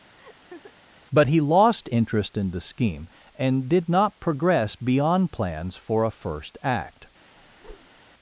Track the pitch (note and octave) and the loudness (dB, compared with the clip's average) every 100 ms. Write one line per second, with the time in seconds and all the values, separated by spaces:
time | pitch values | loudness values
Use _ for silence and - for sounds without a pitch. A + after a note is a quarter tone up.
0 | _ - - - - F4 - - - - | _ -20 -20 -20 -20 -20 -20 -20 -20 -20
1 | - D3+ C3+ D#3+ C#3+ E3+ A3+ - - A#2+ | 0 4 4 2 4 4 4 2 -2 0
2 | A2+ A2 G2+ G#2+ F#2+ F2 - - A#2+ D2 | 2 0 -2 -4 -4 -4 -10 -2 -2 -2
3 | D#2+ - - - C3 C3 B2+ F3 E3+ F3 | -14 -18 -20 -4 -2 0 2 0 2 2
4 | G#3 _ - C#3+ E3+ D#3+ G#2+ - A#2+ B2+ | 2 _ -4 0 2 2 0 -2 0 2
5 | D3+ F3+ F#3 - F#2+ D#2 F2+ - - A2 | 2 2 0 -2 -4 -4 -8 -10 -2 0
6 | A2+ - - D2+ - - C#3 A#2 C#2+ - | 0 -4 -8 -8 -10 -8 -4 -4 -6 -16
7 | - - - - - - - - - - | -20 -20 -20 -20 -20 -20 -20 -20 -20 -20
8 | - - | -20 -20